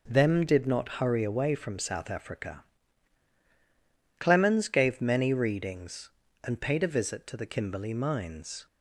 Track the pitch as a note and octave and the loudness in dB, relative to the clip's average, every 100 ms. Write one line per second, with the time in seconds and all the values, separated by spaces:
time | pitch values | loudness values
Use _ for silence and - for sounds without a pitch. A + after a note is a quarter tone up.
0 | - A#2+ D3 E3+ D#3+ C#3+ B2+ B2 - - | 2 4 6 4 4 4 4 0 -2 -2
1 | B2+ A#2+ G#2+ A2+ D3 C#3+ - F#2+ - F2+ | 0 2 0 0 -2 -2 -6 -8 -6 -6
2 | D#2+ F#2 - - E2+ D2+ _ _ _ _ | -6 -10 -8 -12 -12 -12 _ _ _ _
3 | _ _ _ _ _ _ _ _ _ _ | _ _ _ _ _ _ _ _ _ _
4 | _ _ - F3+ G3 G#3+ G#3 C#3 C3 B2 | _ _ 4 6 6 2 2 2 2 2
5 | A#2+ B2 C3 C3 A2+ G2+ F#2+ F2+ F2+ - | 0 2 2 2 0 -2 -6 -10 -12 -14
6 | - _ _ _ - A#2 - D3+ F3+ C#3 | -16 _ _ _ -6 -4 -2 0 0 0
7 | G#2 G#2 - A2+ A2+ - G2+ F#2+ G#2+ A2+ | -2 -8 -12 -10 -6 -4 -4 -4 -6 -4
8 | C#3 C#3 E2+ D#2 D2+ - - _ | -4 -4 -6 -12 -14 -14 -16 _